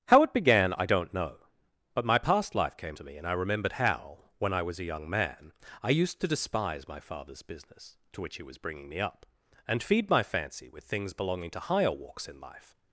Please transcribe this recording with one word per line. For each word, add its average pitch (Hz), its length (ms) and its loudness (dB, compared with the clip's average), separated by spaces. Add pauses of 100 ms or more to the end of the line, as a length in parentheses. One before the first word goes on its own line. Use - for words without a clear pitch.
How 277 160 10
it - 100 2
began 110 440 6
I 90 80 0
don't 92 280 2
know, 87 240 -2 (580)
but 120 100 0
my 117 120 4
past 196 360 0
life 82 220 0
came 78 220 -10
to 73 100 -14
me, 71 120 -14
and 78 120 -8
I 87 40 0
remembered 98 420 0
how, 107 440 -2 (200)
when 101 140 0
I 90 100 0
was 87 180 -4
a 90 40 -6
young 78 240 -6
man, 82 440 -4 (300)
I 110 80 0
used 165 300 2
to 180 80 -2
despise 101 600 -4
my 76 100 -12
father's 71 440 -12
business, - 540 -18 (160)
to - 80 -10
which 85 160 -8
he 90 60 -14
was 80 160 -16
bringing 73 300 -10
me 76 100 -8
up, 98 260 -6 (440)
and 113 140 0
feed 214 280 0
my 123 140 4
fancy 71 440 -8
with - 160 -16
things 101 280 -6
belonging 90 380 -4
to 90 100 -10
higher 170 320 0
walks 67 360 -12
in - 120 -18
life. - 340 -18 (180)